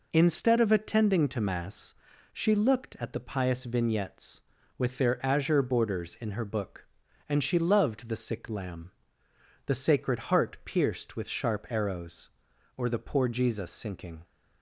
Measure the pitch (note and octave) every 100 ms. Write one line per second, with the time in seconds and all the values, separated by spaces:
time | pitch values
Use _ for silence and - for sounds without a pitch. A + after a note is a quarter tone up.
0 | _ D#3+ E3+ - A3+ A#3 A3 G#3+ G#3+ A3
1 | G#3+ F#3+ C#3+ A#2+ G2+ F2+ F2 - - -
2 | _ - _ - - G#3 A3 B3+ - -
3 | A#2 A#2+ - C3 B2+ B2+ B2 A#2+ A#2 G#2+
4 | G2 _ - - _ _ _ - B2+ -
5 | B2 B2 C3 C#3+ C#3 D3+ B2+ B2 A2 F#2
6 | F2 - A2 G2+ G#2+ G#2 F#2+ - _ _
7 | _ _ - D3 - E3+ E3 G3+ C#3+ G#2+
8 | A2+ A2+ - A2 - G#2 F#2 E2+ E2+ _
9 | _ _ _ _ _ _ - B2+ - C#3+
10 | - A#2+ - F3+ A#2 - - F#3 C3+ F#2
11 | - - G#2 - B2 G#2+ - A2+ G2+ F2+
12 | E2 - - _ _ _ _ - A#2+ A2+
13 | - C#3 B2+ A#2+ B2+ G#2 F2 - G#2+ F#2
14 | F2 E2 - _ _ _